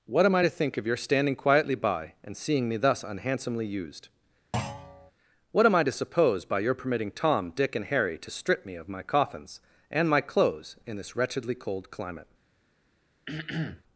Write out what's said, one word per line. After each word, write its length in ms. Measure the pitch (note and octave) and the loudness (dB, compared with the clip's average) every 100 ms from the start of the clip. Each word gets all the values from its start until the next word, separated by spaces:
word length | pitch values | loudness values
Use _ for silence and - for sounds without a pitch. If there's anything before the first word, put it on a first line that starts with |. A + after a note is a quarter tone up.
What 200 | - B2+ | 0 4
am 80 | G3 | 4
I 80 | F#3 | 6
to 100 | F3 | 2
think 280 | - D3 A#2+ | 2 -2 0
of 100 | G#2+ | -2
your 80 | |
standing 400 | A#2+ - C#3 C#3+ | -2 2 2 2
quietly 400 | C3 C#3 C#3+ C#3+ | 2 4 4 4
by 380 | B2 G#2+ E2+ D#2+ _ | 0 0 -2 -6 _
and 140 | - G2 | -14 -8
seeing 320 | - D3 A#2+ | 0 0 0
me 80 | A2+ | 2
thus 260 | C3+ B2+ | 2 2
unhandsomely 640 | G2 G2 A#2 C3 - A#2 A2 | -4 -6 -4 -4 -4 -4 -2
used? 400 | G2+ D#2+ - - _ _ _ _ - - - - - - _ _ _ _ | -4 -6 -12 -20 _ _ _ _ -6 -6 -12 -16 -20 -20 _ _ _ _
What 160 | F3+ A3+ | 4 6
am 80 | |
I 80 | F3+ | 6
to 80 | C#3 | 2
suppose 540 | - B2+ - D3+ F#2+ | -2 -2 2 4 2
by 160 | - G2+ | 0 0
your 140 | A2 | 0
permitting 360 | B2+ B2+ A#2+ G#2 | -2 -2 -2 -4
Tom, 400 | - D#3+ B2 F2 | -2 0 2 -2
Dick, 240 | E2 C3+ | -2 -2
and 100 | A#2 | -2
Harry 320 | G2+ C#3 G2 D#2+ | -2 0 0 -4
to 120 | - | -10
strip 340 | - - F3+ | -6 0 0
me 120 | G2+ F2 | -2 -12
of 120 | F2 | -8
my 140 | F#2+ | -10
coffins, 580 | - D3 C3+ D#2 D2 - _ _ _ | 0 0 0 -4 -14 -20 _ _ _
and 180 | D3+ E3 | 0 4
my 120 | D3 | 2
clothes, 560 | - - F3+ D#2 - - - | 2 4 4 2 -12 -16 -10
in 100 | G#2 | -10
this 200 | - A#2 | -6 -2
wretchedly 380 | B2+ - A#2 | -2 -2 -4
cold 360 | B2 - F#2+ F#2 | -6 -4 -6 -8
climate? 380 | - F2+ E2 - _ _ _ _ _ _ _ _ _ - D#3 D#3+ D#3+ B2+ F2 _ | -10 -8 -10 -16 _ _ _ _ _ _ _ _ _ -12 -10 -6 -4 -6 -8 _